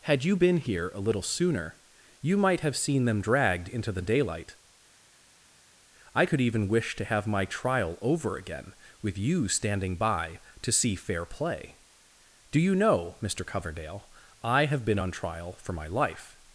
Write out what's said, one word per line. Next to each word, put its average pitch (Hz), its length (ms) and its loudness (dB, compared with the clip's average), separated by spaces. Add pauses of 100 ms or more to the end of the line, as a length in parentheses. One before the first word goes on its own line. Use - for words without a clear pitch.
Had 143 180 2
you 185 120 4
been 180 260 4
here 92 360 -2
a 101 60 -6
little 101 220 0
sooner, 117 580 -2 (400)
you 185 160 2
might 190 240 4
have 147 160 0
seen 135 280 2
them 107 160 2
dragged 95 460 2
into 113 240 -4
the 95 100 -4
daylight. 92 540 -2 (1600)
I 127 100 6
could 143 180 2
even 110 280 2
wish 113 260 2
to - 100 -6
have 104 220 -2
my 101 200 0
trial 104 540 -2
over 135 360 0
again, 85 400 -12 (260)
with 98 160 -2
you 131 300 2
standing 95 480 -2
by 85 420 -2 (240)
to - 80 -2
see 113 240 2
fair 85 320 -4
play! - 520 -8 (760)
Do 151 80 4
you 185 160 4
know, 123 440 2
Mister 107 220 -4
Coverdale, 82 680 -8 (320)
I 131 260 2
have 139 180 -2
been 104 160 2
on 92 140 -2
trial 85 420 -8
for - 180 -10
my 78 160 -6
life?" 104 500 -4 (180)